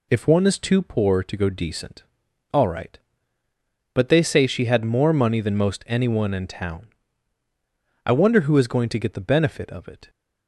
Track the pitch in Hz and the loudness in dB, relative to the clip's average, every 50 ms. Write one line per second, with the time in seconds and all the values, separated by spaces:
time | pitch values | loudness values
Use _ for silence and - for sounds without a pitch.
0 | _ _ 123 - - - 156 175 190 196 185 - - - 190 190 190 _ - 123 | _ _ -2 0 4 2 4 4 4 2 0 0 -2 0 0 0 0 _ -2 0
1 | 104 98 95 92 95 - - 98 101 98 95 92 90 78 76 - - - - - | 0 2 0 0 -2 -6 -4 -2 -2 -2 -2 -4 -8 -8 -8 -10 -14 -14 -20 -20
2 | _ _ _ _ _ _ _ _ _ _ - 147 123 92 82 - 60 - - _ | _ _ _ _ _ _ _ _ _ _ 0 0 0 0 -2 -8 -12 -14 -20 _
3 | _ _ _ _ _ _ _ _ _ _ _ _ _ _ _ _ _ _ _ 127 | _ _ _ _ _ _ _ _ _ _ _ _ _ _ _ _ _ _ _ -2
4 | 127 - 160 165 165 - - 156 135 127 - - 123 113 123 117 110 113 113 123 | 2 4 4 4 4 4 2 2 2 2 0 -4 -2 0 0 0 0 0 0 0
5 | 143 160 165 143 120 113 113 113 101 104 101 104 104 101 95 - - - 117 120 | 2 2 2 2 2 2 0 0 -2 -2 0 0 0 0 -2 -6 -8 -4 -2 -2
6 | 127 120 113 107 107 98 95 95 95 - - - 92 87 82 87 110 _ _ _ | 0 0 0 -2 -2 -2 -4 -6 -8 -10 -10 -10 -8 -8 -8 -12 -16 _ _ _
7 | _ _ _ _ _ _ _ _ _ _ _ _ _ _ _ _ _ _ _ _ | _ _ _ _ _ _ _ _ _ _ _ _ _ _ _ _ _ _ _ _
8 | _ - 123 139 185 220 233 220 143 139 151 139 123 120 - 123 120 113 - 110 | _ 0 2 2 2 4 4 2 2 4 2 2 2 2 0 -2 -2 -2 -4 -4
9 | - 107 _ - 95 - 131 160 160 123 - - 92 - 95 90 - - - _ | -4 -4 _ -8 -4 0 0 0 0 -2 -4 -8 -14 -12 -14 -16 -16 -16 -20 _
10 | - _ _ _ _ _ _ _ _ | -20 _ _ _ _ _ _ _ _